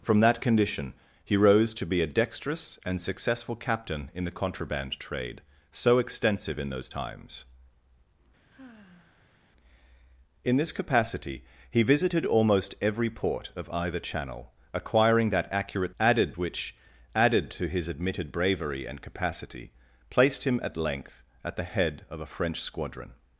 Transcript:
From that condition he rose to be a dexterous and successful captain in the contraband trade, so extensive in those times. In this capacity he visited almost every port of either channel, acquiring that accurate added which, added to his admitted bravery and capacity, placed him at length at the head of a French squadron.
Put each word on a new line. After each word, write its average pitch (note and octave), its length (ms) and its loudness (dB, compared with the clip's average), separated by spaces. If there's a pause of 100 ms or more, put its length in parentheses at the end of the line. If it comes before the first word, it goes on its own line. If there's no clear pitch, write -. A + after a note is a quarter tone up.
From G#2+ 180 4
that A2+ 220 4
condition G2+ 540 0 (280)
he G2+ 140 2
rose G#2 380 8
to G#2 100 -4
be F2 160 0
a D#2+ 60 2
dexterous - 760 -4
and F#2 160 -4
successful A#2 560 -2
captain F2+ 600 -6
in F2+ 80 -4
the F2 80 -4
contraband D2 680 -4
trade, B1 420 -10 (300)
so B2 280 4
extensive G#2 580 -2
in C#2+ 120 -4
those C2 200 -8
times. A1 580 -10 (3000)
In B2 120 2
this D#3 160 2
capacity A2 720 -2 (260)
he A#2 120 4
visited D3+ 420 4
almost G#2+ 560 4
every A2 300 0
port E2+ 460 -4
of D#2+ 140 -8
either E2+ 300 -2
channel, B1+ 520 -8 (220)
acquiring A2+ 560 4
that F2+ 220 0
accurate F#2+ 480 -2
added A2 360 2
which, - 400 -6 (400)
added A2+ 360 4
to - 160 -4
his E2+ 200 -2
admitted E2+ 440 -4
bravery E2+ 540 -2
and C#2 160 -10
capacity, - 680 -8 (380)
placed C#3 340 2
him B2 180 0
at E2+ 160 -4
length C#2+ 460 -4 (200)
at E2+ 120 -6
the F2+ 80 -4
head E2 460 -2
of D#2+ 100 -10
a D2+ 120 -10
French E2 280 -2
squadron. C2+ 540 -8 (260)